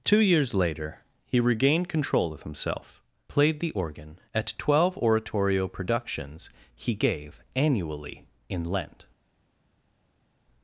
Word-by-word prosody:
Two 210 - +6
years 170 - +5
later 80 -5 -1 0.2
he 125 - +2
regained 135 +8 +3
control 145 - 0
of 75 - -15
himself, 75 -1 -5 0.3
played 150 +1 +3
the 170 0 -1
organ 80 -4 -6
at 110 0 0
twelve 170 +6 +3
oratorio 105 -4 +2
productions 95 - -4 0.2
he - - -3
gave 75 0 -2
annually 90 - -1 0.2
in 85 -2 -3
Lent. 95 +2 -5
110 Hz, 115 wpm, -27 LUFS, -, 0.3 s, Two